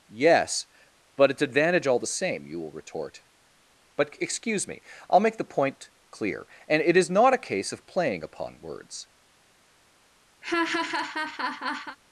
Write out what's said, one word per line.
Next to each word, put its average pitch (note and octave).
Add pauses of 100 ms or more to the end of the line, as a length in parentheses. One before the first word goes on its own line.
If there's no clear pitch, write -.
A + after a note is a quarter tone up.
"Yes, A#2+ (500)
but C#3
it's C3+
advantage D3
all B2+
the A2
same," G2
you D2+
will D#2
retort. D2 (720)
But D3
excuse G3+
me, - (300)
I'll F3+
make A3
the -
point - (200)
clear, F2 (220)
and D#3
it E3+
is F3+
not A#3
a B3
case -
of -
playing A2+
upon B1+
words. B1+ (3000)